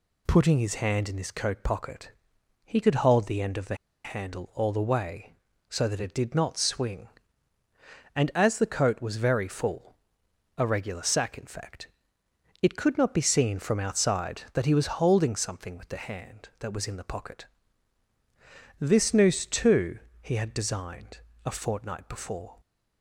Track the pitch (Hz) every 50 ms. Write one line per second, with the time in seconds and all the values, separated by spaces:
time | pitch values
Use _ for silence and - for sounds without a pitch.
0 | _ _ _ _ _ - - 170 147 165 156 131 113 104 - - 117 107 104 104
1 | 101 98 95 95 92 - - - - 107 95 - _ - 113 98 - - - -
2 | - - _ _ _ _ _ _ _ _ _ _ _ _ - - - 220 143 127
3 | - 131 123 120 107 - 104 101 98 101 95 101 92 - 104 - _ _ _ _
4 | - - - 110 98 92 92 98 87 - _ - 110 107 101 107 107 113 127 123
5 | 101 85 - - - - _ _ _ _ _ _ _ _ - - 120 107 104 98
6 | 101 98 _ - 123 117 - 160 160 135 - - - - - - 131 113 98 87
7 | - - _ - _ _ _ _ _ _ _ _ _ _ _ _ _ - - -
8 | _ - _ 143 147 147 - 175 196 226 220 - 226 - - - 147 123 110 -
9 | 123 113 104 107 113 123 127 110 95 92 - - - 107 82 - - - _ _
10 | _ _ _ _ _ _ _ _ _ _ _ - 127 113 110 101 98 104 90 85
11 | - - - 156 120 113 - - - - - - - - - - - _ _ _
12 | _ _ _ _ _ _ _ _ _ _ _ _ - 180 - - - 302 254 -
13 | 269 - - 170 143 - - 151 127 110 98 92 - - 110 101 98 98 - -
14 | - 120 104 92 87 85 - - - - _ 131 117 143 151 147 143 - - -
15 | 165 175 190 196 165 123 107 - - - 92 - - 90 87 92 - _ 95 92
16 | - - 107 90 - - 107 107 - - _ _ - 110 101 104 - - 101 87
17 | - - - - - - - - - _ _ _ _ _ _ _ _ _ _ _
18 | _ _ _ _ _ _ _ _ _ - - - - - - _ 151 139 196 226
19 | - - - 214 202 190 - - - - - - - 233 202 123 90 82 - -
20 | - - _ - - - 131 110 113 113 - 120 107 - 113 98 92 87 87 -
21 | - - - - - _ _ _ _ 123 - - - 120 107 101 - 107 90 -
22 | - _ - - - - 107 85 90 - - - _ _ _ _ _ _ _ _